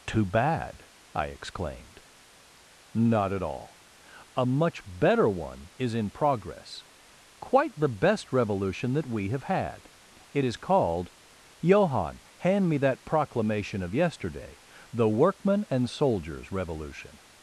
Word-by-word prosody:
"Too 110 -2 +1
bad!" 90 - 0 0.3
I - - -2
exclaimed. 70 -1 -10 0.9
"Not 110 -3 +3
at 100 -1 -3
all. 65 -8 -8 0.6
A 130 -1 +2
much 145 +7 +1
better 90 -2 +4
one 65 +2 -7
is 125 -3 -2
in 110 -3 -1
progress, 140 -2 -3 0.5
quite 275 - +2
the 150 -1 +3
best 195 - +1
Revolution 105 -1 0
that 155 +2 0
we 110 -5 -4
have 135 +1 -3
had. - - -3 0.4
It 140 -2 +2
is 125 -3 -1
called 90 - +1 0.5
Johann, 195 +2 +4 0.2
hand 185 0 +3
me 150 - +2
that 135 -3 +1
proclamation 110 - -1
of 85 - -7
yesterday 170 -1 -2 0.3
the 115 -1 +3
Workmen 195 - +3
and 125 -2 +1
Soldiers 85 - -2
Revolution." 85 -7 -8
120 Hz, 125 wpm, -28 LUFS, 95-150 Hz, 0.9 s, better